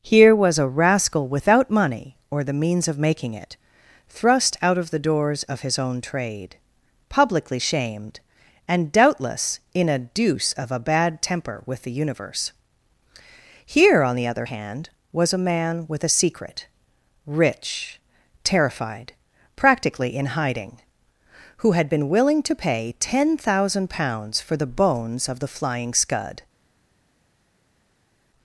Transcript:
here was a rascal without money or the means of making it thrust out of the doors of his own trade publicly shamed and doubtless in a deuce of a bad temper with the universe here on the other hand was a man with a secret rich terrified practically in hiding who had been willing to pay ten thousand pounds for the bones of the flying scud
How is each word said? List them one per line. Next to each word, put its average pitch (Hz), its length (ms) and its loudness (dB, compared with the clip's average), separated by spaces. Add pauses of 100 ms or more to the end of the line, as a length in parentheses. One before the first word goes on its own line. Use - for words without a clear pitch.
here 220 340 8
was 185 220 4
a 143 100 2
rascal 160 600 2
without 202 420 4
money 143 480 -2 (140)
or 147 120 -2
the 139 100 -4
means 165 340 0
of 156 100 -4
making 151 360 -2
it - 220 -14 (540)
thrust 247 520 0
out 180 160 2
of 170 120 -4
the 156 100 -4
doors 147 440 -2
of - 180 -8
his 131 160 -4
own 127 240 -4
trade 110 560 -10 (500)
publicly 185 520 0
shamed 110 600 -4 (480)
and 170 240 0
doubtless 208 680 2 (140)
in 175 160 2
a 139 100 0
deuce 139 540 -2
of 127 180 -8
a 127 80 -4
bad 160 420 0
temper 151 440 -6
with 127 180 -8
the 127 80 -10
universe 127 600 -6 (1120)
here 320 360 6
on 123 140 2
the 123 120 -2
other 117 200 -4
hand 117 480 -10 (220)
was 170 200 0
a 185 60 -2
man 170 480 -2
with 156 160 -6
a 165 60 -2
secret - 580 -2 (580)
rich - 760 -2 (420)
terrified 120 680 -2 (420)
practically 135 640 0
in 139 100 -2
hiding 120 540 -4 (800)
who 226 120 4
had 165 180 2
been 147 200 0
willing 277 340 4
to - 120 -4
pay 117 440 -4
ten 294 380 0
thousand 196 520 0
pounds 110 520 -4
for - 160 -4
the 143 100 -2
bones 123 600 -2
of 123 100 -8
the 139 80 -4
flying 120 460 -6
scud - 500 -4 (2000)